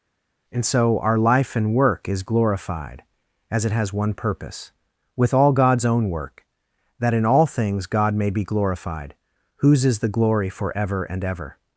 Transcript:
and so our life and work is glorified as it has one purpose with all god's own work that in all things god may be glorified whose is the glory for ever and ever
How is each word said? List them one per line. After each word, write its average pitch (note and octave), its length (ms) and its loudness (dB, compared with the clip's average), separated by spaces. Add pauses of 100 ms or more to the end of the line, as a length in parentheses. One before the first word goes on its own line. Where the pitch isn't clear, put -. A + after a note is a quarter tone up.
(520)
and A#2 120 -4
so A#2 360 2
our A2 180 0
life A#2+ 380 2
and G#2+ 180 0
work B2 340 2
is F#2+ 160 -4
glorified F#2+ 800 -2 (460)
as A2+ 160 -2
it G2+ 60 0
has G#2+ 200 -2
one G#2 220 -2
purpose - 580 -6 (440)
with B2+ 180 2
all C#3 180 4
god's B2+ 320 2
own A#2 260 0
work D#2 360 -8 (540)
that A#2 140 0
in A2+ 120 2
all C#3+ 220 4
things G2+ 400 -2
god G#2+ 260 0
may G#2 160 0
be G2 140 -2
glorified F2+ 720 -4 (400)
whose C#3+ 280 4
is B2 140 2
the A2+ 100 -2
glory A2 400 0
for - 300 -6
ever G2 280 -2
and F#2 180 -6
ever E2+ 340 -8 (180)